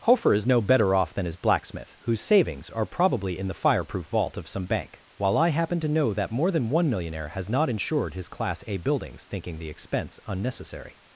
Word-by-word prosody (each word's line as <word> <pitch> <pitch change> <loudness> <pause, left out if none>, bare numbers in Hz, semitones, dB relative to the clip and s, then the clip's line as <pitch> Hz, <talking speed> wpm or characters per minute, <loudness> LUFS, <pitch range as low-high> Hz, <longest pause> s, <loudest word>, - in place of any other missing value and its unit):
Hofer 240 0 +6
is 105 +2 +1
no 125 -2 +5
better 100 -4 +4
off 95 -2 +1
than 95 -3 -3
his 85 - -6
blacksmith - - 0
whose 115 -2 +1
savings 165 - +3
are 110 -1 -2
probably 115 - 0
in 95 0 -4
the 95 - -7
fireproof - - +1
vault - - -1
of - - -8
some 95 -2 0
bank, - - -4
while 100 -1 +2
I 165 +2 +4
happen 165 +2 0
to 155 -1 -1
know 150 -8 +3
that 100 0 -2
more 145 +11 +1
than 135 -11 0
one 165 +1 +3
millionaire 80 - -4
has 95 +3 -6
not 130 +7 +1
insured 120 +5 -1
his 95 -1 -3
Class - - -3
A 100 -3 -3
buildings, 85 - -3
thinking 80 -3 -8
the 80 -1 -8
expense 75 - -2
unnecessary. 100 +6 -3
110 Hz, 215 wpm, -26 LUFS, 95-150 Hz, -, Hofer